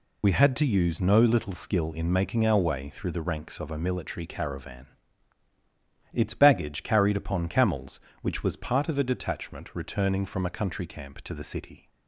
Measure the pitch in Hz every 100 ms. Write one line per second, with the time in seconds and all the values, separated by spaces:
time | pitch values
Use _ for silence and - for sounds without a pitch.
0 | _ _ 104 85 139 127 147 98 87 80
1 | 92 107 117 113 - 92 - 90 78 80
2 | 82 92 95 117 110 107 87 67 71 -
3 | 92 82 80 78 76 - 76 78 87 90
4 | - - 85 - 78 69 65 64 65 _
5 | _ _ _ _ _ _ _ _ _ _
6 | _ - 110 - 143 98 73 71 - 110
7 | 101 98 - 92 85 - 113 71 67 -
8 | - _ 101 - 98 - - 127 147 143
9 | 123 127 - 78 - 73 80 87 82 -
10 | 98 95 95 98 90 - 98 - 87 -
11 | 69 71 - 76 73 80 - 71 _ _